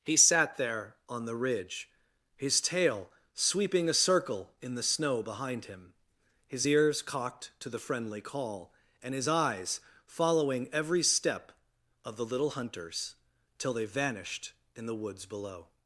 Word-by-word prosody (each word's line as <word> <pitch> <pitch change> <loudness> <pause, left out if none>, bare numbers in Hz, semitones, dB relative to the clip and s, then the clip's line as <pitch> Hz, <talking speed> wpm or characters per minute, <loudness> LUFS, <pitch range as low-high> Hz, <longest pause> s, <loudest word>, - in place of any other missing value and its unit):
He 155 +1 0
sat 160 0 +9
there 110 -2 -4
on 120 -1 -7
the 115 0 -6
ridge, 115 -7 -3 0.5
his 140 0 +4
tail 150 - +1 0.3
sweeping 185 -2 +2
a 160 - +2
circle 175 - +3
in 125 0 -9
the 120 -1 -6
snow 145 -4 +2
behind 115 +2 -7
him, 90 -2 -17 0.5
his 130 +2 -1
ears 150 +1 +4
cocked - - -7
to - - -9
the - - -7
friendly 110 -3 -5
call 105 -7 -8 0.3
and 125 +1 -7
his 135 0 -2
eyes 145 - +1 0.3
following 150 -6 +1
every 160 +3 +1
step - - +3 0.5
of 110 - -10
the 120 0 -4
little 130 +5 -1
hunters, 120 - -7 0.4
till 130 - -2
they 115 -2 -3
vanished 130 -4 -4 0.2
in 115 - -11
the 115 -1 -5
woods 100 -3 -8
below. 100 -4 -11
125 Hz, 150 wpm, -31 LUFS, 110-150 Hz, 0.5 s, sat